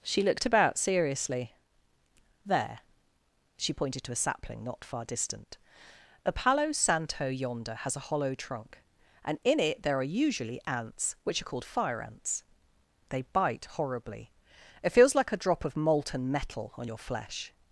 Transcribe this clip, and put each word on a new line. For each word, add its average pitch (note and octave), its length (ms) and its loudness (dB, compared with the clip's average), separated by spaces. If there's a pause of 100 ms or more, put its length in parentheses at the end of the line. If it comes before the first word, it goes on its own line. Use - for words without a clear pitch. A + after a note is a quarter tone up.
She - 200 0
looked - 220 2
about G#3+ 320 4
seriously. C#3 760 0 (880)
"There." C3+ 340 0 (760)
She - 160 -4
pointed C3+ 300 -4
to - 80 -8
a A#2+ 40 -4
sapling - 480 -4
not A#2+ 200 -10
far A#2 220 -8
distant. - 520 -8 (680)
"A F#3+ 60 2
palo D4 400 2
santo D#3+ 560 0
yonder B2 480 -4
has - 200 -4
a C#3 40 -6 (100)
hollow C#3+ 260 0
trunk, - 460 -10 (420)
and D3+ 200 -2
in C#4+ 160 4
it D#3 240 0
there C#3+ 140 2
are C3 60 0
usually D3 640 -2
ants, A#2 580 -4
which - 180 -2
are - 40 -14
called B2 200 -6
fire C3+ 360 -2
ants. - 420 -8 (680)
They C3 120 -2
bite D3+ 440 0
horribly. A#2 680 -6 (520)
It F3+ 80 2
feels B3 220 10
like C4+ 180 2
a G#3+ 60 0
drop F3+ 300 2
of C#3 100 -2
molten D3 560 2
metal C3 460 -4
on A#2+ 100 -8
your A2+ 120 -8
flesh. - 540 -8 (200)